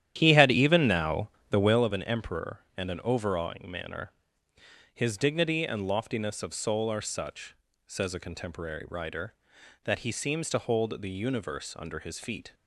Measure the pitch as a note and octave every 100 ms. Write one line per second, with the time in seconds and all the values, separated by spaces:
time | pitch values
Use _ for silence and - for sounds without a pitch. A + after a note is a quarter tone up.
0 | _ - D#3+ D3+ C3+ A#2+ C#3+ E3+ C3 F2
1 | D#2+ D#2 G#2+ _ _ G#2 G#2 A2+ A#2 G2
2 | - A#2 - E2 - - _ - F#2+ F2
3 | - B2 G#2 F2+ E2+ - - F2 E2+ E2+
4 | F2 _ _ _ _ _ - - _ -
5 | A#2+ G#2 C#3+ D#3 E3 D#3+ D#3+ A2 F#2+ G2+
6 | - A2+ G#2+ - F#2 - - G#2+ A2 G#2+
7 | - - D2 - - _ _ _ _ -
8 | F#2+ F2 F2 E2+ F2+ E2 E2 D#2 - F2
9 | D#2+ E2 F2 _ _ - - _ - G2+
10 | A#2+ - C#3+ D#3 D#3 - - A2+ A2+ E2
11 | G2 F#2+ A#2 B2+ E2 C#2+ - - E2 D#2+
12 | E2+ - - G2+ - _